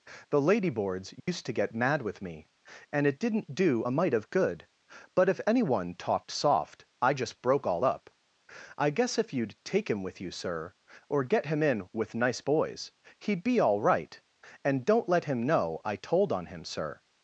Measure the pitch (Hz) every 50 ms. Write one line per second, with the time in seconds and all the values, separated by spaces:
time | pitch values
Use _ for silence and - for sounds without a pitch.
0 | _ - - - - _ - 147 139 156 202 233 185 170 120 110 101 95 92 95
1 | 95 - - - _ - 170 - - - 113 110 101 - 110 113 120 131 151 156
2 | 120 101 - - 101 90 80 78 - _ _ _ _ - - - - _ - 147
3 | 143 143 139 _ 226 240 214 214 - - 135 - 190 170 127 113 - 120 127 151
4 | 185 165 120 110 101 _ - 185 180 101 85 80 - _ _ _ _ _ - -
5 | - _ _ 175 185 185 180 - - 202 226 262 233 151 123 101 87 87 87 -
6 | - - 104 92 _ - - - - 147 135 85 73 - - - - _ _ _
7 | 120 127 143 127 120 - - _ - 123 135 139 - 104 90 85 120 131 78 73
8 | _ - _ _ _ _ _ _ _ - - - - - - - 147 151 147 220
9 | 247 240 - - 214 - - 127 113 104 98 _ _ - - 202 220 - 113 101
10 | 95 92 - - 95 85 87 - - 95 87 80 78 90 _ _ _ _ - -
11 | _ _ 143 143 131 127 202 - - 147 156 151 156 147 123 104 92 - - 107
12 | 107 - - 113 120 131 113 - - 135 147 156 107 69 58 - - - _ _
13 | _ - - _ - - 208 175 - 247 247 220 156 117 101 104 117 175 156 92
14 | 76 - - - _ _ _ _ - - - - _ 143 135 135 123 - 214 233
15 | - - 180 175 - 147 135 120 117 135 165 139 92 82 80 - - 107 104 101
16 | - - - 180 202 151 113 92 85 - 98 82 - - - 101 82 76 - -
17 | _ _ _ _